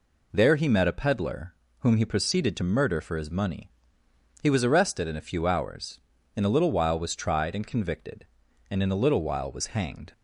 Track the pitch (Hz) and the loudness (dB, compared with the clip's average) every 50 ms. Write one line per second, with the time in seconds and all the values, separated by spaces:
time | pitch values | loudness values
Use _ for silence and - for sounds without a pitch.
0 | _ _ _ _ _ _ - 92 107 139 160 139 160 147 110 95 90 87 - - | _ _ _ _ _ _ 4 4 6 6 6 4 4 2 4 4 4 2 2 0
1 | - 143 139 113 85 67 - - - 87 _ _ _ _ _ _ - 127 113 110 | 0 0 0 0 -2 -4 -4 -6 -10 -14 _ _ _ _ _ _ 2 4 4 4
2 | 113 - - 101 - - - 185 156 110 87 - 92 87 101 131 143 113 87 78 | 2 2 0 -2 0 0 0 0 0 -2 -2 -2 -2 0 2 0 2 0 0 -2
3 | - - 82 80 76 76 82 95 104 95 78 - - - _ _ _ _ _ _ | -4 -4 -6 -6 -4 -4 -4 -2 -2 -2 -4 -8 -14 -18 _ _ _ _ _ _
4 | _ _ _ _ _ _ _ - - 151 139 131 120 120 139 170 196 - - - | _ _ _ _ _ _ _ -2 0 2 2 4 4 4 4 4 2 2 -2 -4
5 | 87 80 78 76 - - - 82 80 90 90 80 65 50 50 50 - - - _ | -4 -4 -4 -6 -8 -6 -4 -2 0 0 0 0 -2 -6 -10 -14 -14 -16 -16 _
6 | _ _ _ _ _ _ _ 107 101 101 113 151 175 165 110 87 80 80 82 82 | _ _ _ _ _ _ _ -2 0 2 2 2 2 2 2 2 2 2 0 0
7 | 85 82 - - - 95 80 78 78 82 87 104 104 - - 120 98 85 78 - | -2 -6 -6 -6 -2 -2 0 0 0 -2 -4 -6 -8 -4 -4 -4 -2 -2 -4 -6
8 | _ - - - - _ _ _ _ _ _ _ _ _ 98 95 95 95 95 98 | _ -16 -14 -14 -20 _ _ _ _ _ _ _ _ _ -2 0 0 0 0 0
9 | 117 147 147 98 78 76 71 69 67 67 62 65 - - - 110 90 71 - - | 2 2 0 0 0 -2 -4 -4 -4 -6 -8 -8 -10 -6 -4 -4 -4 -4 -8 -14
10 | - - - _ | -16 -20 -20 _